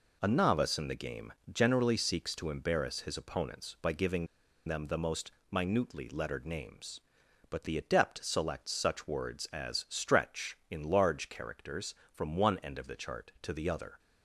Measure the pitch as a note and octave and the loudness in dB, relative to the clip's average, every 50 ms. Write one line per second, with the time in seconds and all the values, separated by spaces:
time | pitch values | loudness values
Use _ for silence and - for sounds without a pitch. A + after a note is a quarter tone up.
0 | _ _ _ _ - G2+ A#2 E3+ G3 - F#2 D2+ C#2 - - - D2+ C#2 C2 B1 | _ _ _ _ 2 4 4 6 6 6 6 6 4 2 2 -2 -2 -4 -6 -6
1 | - B1 A#1 A1 A1 A1+ - _ _ - F#2+ - A#2 A#2+ B2+ B2+ A#2+ A#2+ A#2 G#2+ | -6 -8 -8 -8 -10 -14 -16 _ _ -12 2 4 6 6 6 6 4 4 2 2
2 | - - G2 E2 - - - - F#2 D#2+ D2 C#2 C#2 E2+ E2 D#2 C2+ C2 - - | 2 0 0 -2 -2 -4 -8 -4 -4 -4 -4 -2 0 2 2 2 2 0 -4 -6
3 | - - - D#2 - - - - D#2+ A#1+ - - - - - _ - E2+ E2 - | -6 -6 -8 -8 -10 -4 -2 -2 -2 -2 -6 -10 -12 -14 -14 _ -2 -2 0 2
4 | F#2+ F2+ F2+ F2 E2 - _ _ _ _ _ _ _ E2 D#2+ D#2 D2+ D2 D#2+ D#2+ | 0 2 2 0 -2 -4 _ _ _ _ _ _ _ -4 -2 -2 -2 -2 -2 0
5 | E2 E2 D#2+ - - - _ _ _ _ - F#2 F2+ F2+ G#2 A#2+ B2 - - D2+ | 0 0 -2 -2 -6 -10 _ _ _ _ -2 0 0 2 2 0 0 -2 -6 -10
6 | B1+ A#1 C2 D2+ D#2+ C#2+ C#2+ C2+ B1+ D#2+ E2 D2+ B1 G1+ - - - - - - | -10 -8 -4 -4 -2 -2 -2 -4 -4 -4 -6 -6 -6 -10 -14 -16 -14 -14 -14 -14
7 | _ _ _ _ _ _ _ _ - _ - - - - D#2+ D2+ - _ F#3+ F3+ | _ _ _ _ _ _ _ _ -10 _ -6 -4 -2 -2 -2 -2 0 _ 6 6
8 | - - - - - - - - D#2+ D#2 C#2+ - _ - - - - E2+ - - | 6 4 0 -10 -6 -2 0 0 0 0 -4 -6 _ -6 -6 0 0 0 0 0
9 | - - D2 C2+ B1+ B1 A#1 - - - - D#2 C2 A#1+ A#1 - - _ - - | -4 -4 -2 -2 -2 -4 -6 -8 -10 -8 -6 -6 -6 -4 -4 -6 -6 _ -6 -6
10 | - - C#3 F#2+ - - - - - - - _ _ _ - D#2+ D2 D#2 F2 G2+ | 2 6 6 6 6 2 -8 -10 -10 -10 -10 _ _ _ -8 -6 -2 4 6 6
11 | G2 E2+ D#2 C2+ - - - - A#1+ A1+ - - _ - C#2+ F2+ G#2+ - - - | 6 6 4 0 -6 -10 -10 -10 -10 -10 -10 -10 _ -6 -6 -6 -6 -8 -10 -12
12 | - _ _ - F2+ D#2 D#2 F2+ G2+ G#2+ F#2+ E2+ - D2 C#2 C2 C2+ C2 B1 - | -20 _ _ -6 -4 -2 2 4 6 6 4 2 -4 -8 -8 -8 -8 -10 -10 -8
13 | - - B1 A#1 - - _ _ - - D#2+ D2+ D#2 F2 E2 - A1+ G1+ - - | -8 -8 -8 -8 -10 -16 _ _ -6 -6 -4 -2 0 0 -2 -2 -4 -12 -14 -18
14 | _ _ _ _ | _ _ _ _